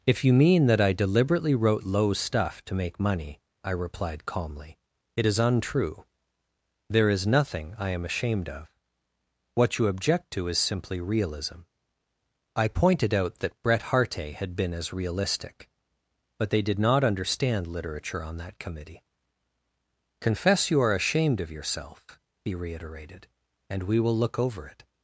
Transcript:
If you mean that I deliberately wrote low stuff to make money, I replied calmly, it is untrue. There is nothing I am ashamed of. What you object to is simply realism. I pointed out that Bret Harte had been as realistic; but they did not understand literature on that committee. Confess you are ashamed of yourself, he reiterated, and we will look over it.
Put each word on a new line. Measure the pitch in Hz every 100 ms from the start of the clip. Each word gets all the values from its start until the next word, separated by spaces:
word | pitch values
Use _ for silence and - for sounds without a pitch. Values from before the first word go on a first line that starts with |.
| -
If | 123
you | 131
mean | 127 156 185
that | 131 110
I | 101
deliberately | 90 98 104 131 170 160
wrote | 127 110 107
low | 98 98 107
stuff | 95 - 117 85 -
to | -
make | 95 87 -
money, | 101 92 76 71 _ _
I | 98
replied | 90 87 - 85 78
calmly, | - 98 80 73 78 - _ _ _
it | - 110
is | 104
untrue. | 117 123 - 139 85 - - _ _ _ _ _ _ _ _
There | 110 107
is | 98 98
nothing | 131 143 82 78 107
I | 98
am | 90 87
ashamed | - 120 107 85
of. | 76 78 _ _ _ _ _ _ _ _
What | - 120 -
you | 107
object | 92 147 175 _
to | - 87
is | 85
simply | - 98 - 92
realism. | 87 110 90 73 67 85 - _ _ _ _ _ _ _ _ -
I | 110
pointed | - 180 180 107
out | 101 90 -
that | 92 _
Bret | 117 113 -
Harte | 127 123 - 76
had | 78 95 90
been | 90
as | 85 80
realistic; | 92 90 87 98 - - _ - _ _ _ _ _ _ _
but | 107
they | 107
did | 104 101
not | 110 135
understand | 131 95 92 - 131 107 85
literature | 85 80 76 - 87
on | 80 82
that | 87 -
committee. | - 80 76 82 _ _ _ _ _ _ _ _ _ _ _ _
Confess | 113 107 185 196 -
you | 147
are | 117
ashamed | 98 - 156 160 110
of | 82
yourself, | 78 - - - - - - _ _ -
he |
reiterated, | 90 87 82 78 78 76 95 - _ _ _ _
and | 98
we | 92 113
will | 113 113
look | 120 -
over | 123 98 71
it. | - - _